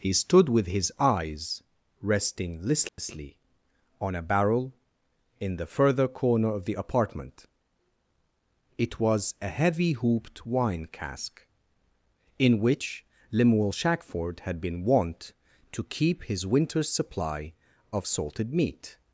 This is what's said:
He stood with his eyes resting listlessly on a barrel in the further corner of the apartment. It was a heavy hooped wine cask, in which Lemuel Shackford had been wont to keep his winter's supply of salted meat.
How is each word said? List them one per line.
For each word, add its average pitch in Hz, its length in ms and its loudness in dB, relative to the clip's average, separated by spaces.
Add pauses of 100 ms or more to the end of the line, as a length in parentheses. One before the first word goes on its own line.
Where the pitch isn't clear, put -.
He 95 120 0
stood 175 360 6
with 113 160 4
his 92 340 -2
eyes 82 640 0 (400)
resting 98 640 -2
listlessly 78 760 -4 (640)
on 95 140 -2
a 85 80 -6
barrel 104 500 2 (640)
in 95 180 -4
the 82 100 -6
further 139 400 2
corner 117 440 2
of 101 140 -6
the 104 80 -2
apartment. 92 720 -4 (1300)
It 120 200 -2
was 110 440 0
a 101 60 -6
heavy 165 420 0
hooped 117 560 -2
wine 110 440 -2
cask, - 560 -12 (920)
in 120 220 6
which - 440 -2 (260)
Lemuel 107 440 4
Shackford 87 680 -2
had 87 200 -6
been 87 240 -4
wont 101 480 0 (380)
to - 120 -6
keep 170 420 -2
his 95 200 -4
winter's 151 460 0
supply 78 640 -4 (380)
of 101 160 -4
salted 101 480 -4
meat. - 440 -2 (180)